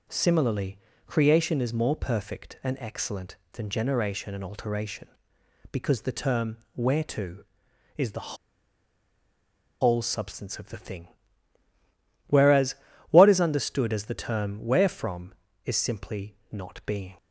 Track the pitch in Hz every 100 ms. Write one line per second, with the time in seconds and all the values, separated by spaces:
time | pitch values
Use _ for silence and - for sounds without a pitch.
0 | _ - 180 170 127 104 95 - _ _
1 | - - 143 160 - 147 120 113 120 156
2 | - 113 - 98 - - 131 131 113 -
3 | - 98 92 - _ - 107 123 123 131
4 | 104 95 - 98 95 104 107 104 107 -
5 | - _ _ _ _ _ - 127 - 127
6 | - - 139 120 113 113 _ - 120 151
7 | 156 - 92 87 - _ _ _ _ -
8 | 123 107 - - _ _ _ _ _ _
9 | _ _ _ _ _ _ _ _ 123 120
10 | - - 101 - 98 - 92 - - 92
11 | 87 _ _ _ _ _ _ _ _ _
12 | _ _ - 143 143 139 131 - _ -
13 | - 160 202 185 170 143 - - 117 107
14 | - 117 - 110 101 104 117 135 190 -
15 | 110 87 85 - _ _ - - - 110
16 | - 107 98 _ _ 104 92 - - 101
17 | 92 95 _